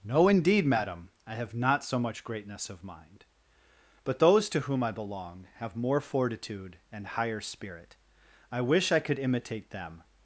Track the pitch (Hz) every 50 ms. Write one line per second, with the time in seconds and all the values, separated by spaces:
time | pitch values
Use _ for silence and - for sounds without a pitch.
0 | - 101 127 151 175 196 202 190 147 175 208 208 170 139 127 110 104 98 87 85
1 | 85 - _ _ _ 110 113 113 120 98 113 117 123 131 139 139 - - 131 123
2 | 120 117 110 - - - 113 107 104 101 101 98 - - 101 87 87 95 85 80
3 | 80 76 95 98 - _ _ _ _ _ _ _ _ _ _ _ _ _ _ _
4 | _ 147 131 - 160 165 196 214 208 - - 156 127 139 139 127 123 113 104 113
5 | 107 101 101 95 90 87 87 92 92 - _ - 117 110 95 117 120 127 139 147
6 | 139 - - 135 127 123 113 104 - - 107 98 95 92 85 - _ _ - 104
7 | 101 95 - - 117 117 110 107 104 - - _ - 98 87 80 80 _ - _
8 | _ _ _ _ _ _ _ _ _ _ 120 123 123 120 151 190 180 - 175 156
9 | 151 - 143 135 135 131 127 120 - - 117 110 - _ - 98 90 82 82 82
10 | - _ _ _ _